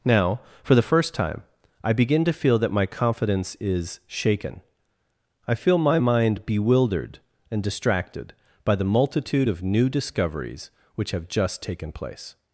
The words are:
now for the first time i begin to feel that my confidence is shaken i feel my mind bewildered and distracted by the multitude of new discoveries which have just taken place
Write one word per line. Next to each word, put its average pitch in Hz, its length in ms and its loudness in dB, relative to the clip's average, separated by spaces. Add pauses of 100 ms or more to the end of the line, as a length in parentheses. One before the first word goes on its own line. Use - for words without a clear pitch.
now 104 380 2 (220)
for 135 120 4
the 120 60 6
first 160 320 0
time - 300 -4 (400)
i 113 100 0
begin 127 320 2
to 165 80 0
feel 123 260 2
that 110 120 0
my 101 140 2
confidence 104 720 -2
is 90 480 -4
shaken 101 540 -4 (840)
i 120 80 2
feel 180 220 2
my 143 220 2
mind 117 460 2
bewildered 107 760 0 (320)
and 107 100 -2
distracted 95 720 -4 (300)
by 107 120 2
the 95 80 -2
multitude 131 680 2
of 87 140 -4
new 107 280 2
discoveries 78 800 -4 (260)
which - 160 -4
have 87 160 -6
just - 340 -2
taken 85 300 -8
place - 440 -14 (180)